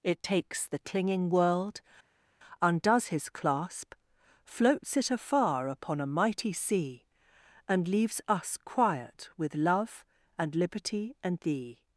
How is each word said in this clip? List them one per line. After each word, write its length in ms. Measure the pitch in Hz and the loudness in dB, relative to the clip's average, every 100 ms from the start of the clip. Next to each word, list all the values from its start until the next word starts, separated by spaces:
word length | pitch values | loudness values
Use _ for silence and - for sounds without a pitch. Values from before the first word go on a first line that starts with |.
It 220 | - 175 | 0 -2
takes 440 | - 190 - - - | 0 -2 0 -8 -6
the 120 | 147 | -6
clinging 500 | - 196 185 190 175 | -4 -2 0 2 2
world, 500 | 180 175 175 196 - _ - _ _ _ _ - - | 4 4 2 -4 -10 _ -20 _ _ _ _ -20 0
undoes 460 | 175 170 208 233 - | 2 4 4 4 2
his 220 | 151 - | -4 -4
clasp, 640 | - 160 139 175 - - - _ _ _ _ | -2 0 0 -2 -10 -16 -20 _ _ _ _
Floats 520 | - - 240 285 - 277 | -18 2 4 4 0 -2
it 140 | - | 0
afar 580 | 247 - 285 214 131 131 | -4 0 2 2 0 -2
upon 320 | 131 - 147 | -6 -4 -4
a 60 | 139 | 0
mighty 460 | 151 220 208 220 | 2 2 0 -6
sea, 540 | 165 - 196 143 123 _ _ _ _ _ - - | -4 -2 0 -2 -8 _ _ _ _ _ -18 0
And 180 | 190 175 | 0 2
leaves 360 | 202 220 - - | 2 2 -2 0
us 280 | 190 - - | -2 -2 -10
quiet 760 | - - 226 143 117 - - - | -6 2 2 2 -6 -16 -20 -6
with 180 | 151 | -4
love 520 | 151 160 185 226 - _ _ _ - | 0 2 2 0 -10 _ _ _ -6
and 180 | 156 160 | -2 0
liberty 600 | 175 208 - 208 214 - | -2 -2 -6 -6 -6 -6
and 160 | 185 175 | -4 -2
thee. 440 | 165 143 123 117 _ | -2 -2 -6 -16 _